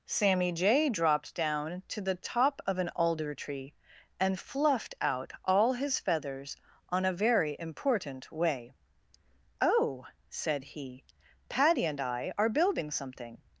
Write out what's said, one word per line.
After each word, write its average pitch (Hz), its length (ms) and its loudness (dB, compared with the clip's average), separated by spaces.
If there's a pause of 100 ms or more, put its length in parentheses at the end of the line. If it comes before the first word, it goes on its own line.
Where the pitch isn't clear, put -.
Sammy 185 440 2
Jay 214 380 2
dropped 160 460 0
down 156 540 -2
to - 120 -6
the 185 140 0
top 254 500 0
of 185 140 0
an 175 160 -2
alder 156 400 0
tree 139 400 -8 (440)
and 190 200 2
fluffed 277 600 0
out 135 320 -2 (140)
all 208 280 4
his 262 260 -2
feathers 143 580 -2 (320)
on 185 160 0
a 190 80 2
very 180 460 2
important 165 720 -2
way. 143 400 -2 (880)
"Oh," 240 460 2 (200)
said 147 360 -4
he, 131 400 -10 (460)
"Paddy 285 360 2
and 143 160 -2
I 127 340 -2
are 220 140 2
building 254 400 0
something!" 123 540 -8 (160)